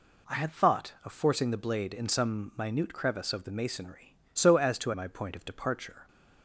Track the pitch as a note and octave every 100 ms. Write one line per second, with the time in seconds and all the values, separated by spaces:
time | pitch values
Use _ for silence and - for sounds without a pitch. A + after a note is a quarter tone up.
0 | _ - - A#2+ D#3 - F3+ A2+ - -
1 | - - D3+ C#3 B2 A2 A2+ A2 G2 G#2
2 | A#2 - A#2 G#2+ G2+ - A2 A#2+ E3+ -
3 | C3 G#2+ - G2+ F#2+ G#2 B2 - F2+ F2
4 | - _ _ - F3+ E3 C#3 A#2 B2 G2+
5 | F#2 - G2 - - - C3 B2 - -
6 | - - - -